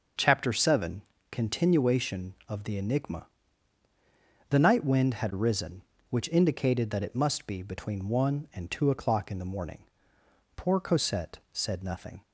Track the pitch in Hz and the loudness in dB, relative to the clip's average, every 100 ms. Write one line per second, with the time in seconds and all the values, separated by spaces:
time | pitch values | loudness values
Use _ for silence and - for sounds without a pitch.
0 | _ - - 135 127 107 160 139 85 92 | _ 2 4 4 2 0 2 2 2 -6
1 | - _ _ - 110 - 175 165 123 127 | -14 _ _ -4 -4 2 4 6 4 2
2 | - 95 92 - - 104 104 98 101 143 | 0 -6 -8 -12 -8 -6 -4 -4 0 -2
3 | - 82 - _ _ _ _ _ _ _ | -2 -10 -10 _ _ _ _ _ _ _
4 | _ _ _ _ _ 139 165 240 143 135 | _ _ _ _ _ 4 6 4 2 2
5 | 131 117 104 95 113 104 87 90 _ _ | 2 0 -4 0 0 0 -6 -12 _ _
6 | _ 123 - 165 175 - 131 123 110 107 | _ -4 2 4 4 2 0 0 0 -2
7 | 98 123 147 - - 95 98 107 - 101 | -4 -2 -2 -2 -6 -8 -6 -8 -6 -4
8 | 98 120 135 143 156 - 87 - 143 131 | -2 0 0 -2 -6 -10 -8 0 0 0
9 | - 110 - 95 92 95 82 80 _ _ | 0 0 -2 -6 -4 -6 -6 -10 _ _
10 | _ _ _ _ _ - 180 190 - 165 | _ _ _ _ _ -6 -2 -2 0 0
11 | - 98 80 - _ - - 90 95 90 | 0 -4 -6 -14 _ -8 -6 -4 -4 -6
12 | 90 - _ | -8 -16 _